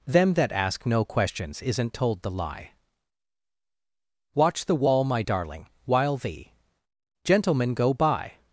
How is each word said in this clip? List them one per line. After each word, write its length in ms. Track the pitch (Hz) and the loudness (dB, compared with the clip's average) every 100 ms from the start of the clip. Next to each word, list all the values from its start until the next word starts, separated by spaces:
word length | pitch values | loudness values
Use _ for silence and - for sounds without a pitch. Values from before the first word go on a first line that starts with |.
Them 280 | - 160 185 | 4 4 4
that 180 | 170 127 | 2 0
ask 340 | 98 95 - | 0 -2 -2
no 200 | 120 117 | 0 0
questions 560 | 107 - 98 - 82 - | 0 0 -2 -2 -10 -6
isn't 320 | 127 117 117 | -4 -4 -4
told 280 | - 123 101 | -2 -2 -2
the 100 | 101 | -6
lie. 400 | 92 80 - - _ _ _ _ _ _ _ _ _ _ _ _ _ _ _ _ | -6 -6 -8 -16 _ _ _ _ _ _ _ _ _ _ _ _ _ _ _ _
Watch 320 | 143 160 - | 2 2 2
the 100 | - | -2
wall, 280 | 156 135 131 | 2 4 4
my 180 | 135 120 | 2 0
darling, 460 | 107 95 80 78 82 _ | 0 -2 -4 -12 -18 _
while 320 | - 127 143 139 | 0 2 2 -2
the 300 | 107 76 - _ _ _ _ _ _ _ | -6 -10 -16 _ _ _ _ _ _ _
Gentlemen 480 | - 196 202 139 123 | 2 2 4 0 0
go 180 | 123 123 | 2 0
by! 460 | 135 156 107 87 - _ | 2 0 0 -6 -16 _